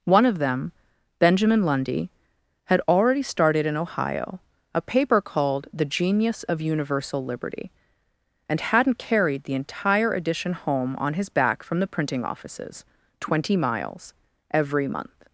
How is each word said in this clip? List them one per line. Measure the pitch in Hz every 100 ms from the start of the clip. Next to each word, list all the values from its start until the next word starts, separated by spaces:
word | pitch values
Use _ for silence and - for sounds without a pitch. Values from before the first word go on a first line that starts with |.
One | - 190
of | 254 185
them, | 139 127 165 _ _ _ _ _
Benjamin | 170 185 220 226
Lundy, | 175 135 131 143 175 _ _ _ _ _
had | - 185 -
already | 175 233 269
started | 262 - 156 156
in | 151 151
Ohio | 170 - 135 71 - 185 _ _ _
a | 170
paper | - 254 285 214
called | - 156 143 139 143
"The | 156
Genius | 143 - 180 208 226 220
of | - 165
Universal | 160 156 143 139 - 139
Liberty," | 131 123 - - - _ _ _ _ _ _ _ -
and | 160
hadn't | - 226 262 240
carried | - 220 175 139
the | 143
entire | 135 135 - 196 202 226
edition | 190 160 165 175
home | 175 - 139 127 135
on | 139
his | 156 202
back | - 123 110
from | - 170
the | 190
printing | - 147 131
offices, | 117 - - - - - - _ _ _
twenty | - 156 156
miles, | 196 131 110 58 - - _ _ _ _
every | 156 143 143 139
month. | - - _ _